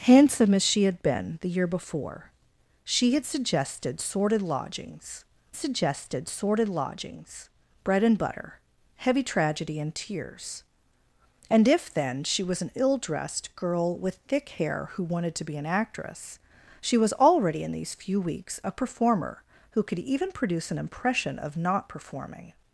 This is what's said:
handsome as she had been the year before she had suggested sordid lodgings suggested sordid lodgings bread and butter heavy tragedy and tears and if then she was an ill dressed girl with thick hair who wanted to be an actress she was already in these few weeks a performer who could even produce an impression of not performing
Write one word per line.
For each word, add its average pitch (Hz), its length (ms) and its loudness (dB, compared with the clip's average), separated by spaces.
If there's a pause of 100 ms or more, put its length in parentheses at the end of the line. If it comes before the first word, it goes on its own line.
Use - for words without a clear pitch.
handsome 247 500 8
as 190 100 2
she 202 200 4
had 185 180 0
been 131 380 0
the 180 80 -4
year 180 180 0
before - 640 -8 (520)
she - 300 2
had 294 100 2
suggested 160 760 -4
sordid 202 420 0
lodgings - 840 -8 (280)
suggested 151 720 -4
sordid 214 400 -2
lodgings - 800 -8 (340)
bread 196 180 4
and 226 140 6
butter - 440 -6 (360)
heavy 254 260 2
tragedy 156 560 0
and 151 160 -4
tears - 680 -10 (880)
and 220 180 8
if 330 240 4
then 135 320 -2
she - 180 -2
was 180 200 -2
an 160 120 -6
ill 269 220 2
dressed - 600 -6
girl 175 420 0
with 185 180 -4 (100)
thick 277 300 -2
hair 147 360 -4
who 196 100 -6
wanted 170 320 -4
to 160 100 -8
be 151 140 -8
an 143 80 -6
actress - 720 -4 (420)
she - 160 0
was 220 160 4
already 220 500 4
in 160 100 -6
these 160 220 -8
few 196 240 -4
weeks 180 460 -6
a 190 60 -4
performer 233 720 0 (300)
who 214 100 2
could - 160 -4
even 277 340 -2
produce 170 380 -2
an 147 80 -4
impression - 600 -2
of 151 200 -6
not 180 320 -2
performing - 640 -12 (180)